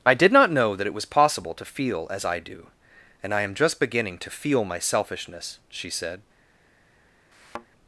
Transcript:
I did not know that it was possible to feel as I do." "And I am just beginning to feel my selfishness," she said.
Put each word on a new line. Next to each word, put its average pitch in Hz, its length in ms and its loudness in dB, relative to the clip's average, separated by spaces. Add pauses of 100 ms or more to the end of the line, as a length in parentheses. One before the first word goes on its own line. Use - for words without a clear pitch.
I 127 80 6
did 165 180 6
not 262 200 6
know 117 240 2
that 98 120 -4
it 95 60 -6
was 104 120 -8
possible 117 480 2
to 95 120 -12
feel 104 440 -4
as 98 160 -8
I 87 140 -2
do." - 320 -16 (500)
"And 98 120 -4
I 104 80 2
am 98 120 -4
just 151 260 0
beginning 110 400 -2
to - 100 -12
feel 135 360 0
my 87 140 -6
selfishness," - 800 -4 (100)
she - 200 -12
said. 87 340 -8 (1600)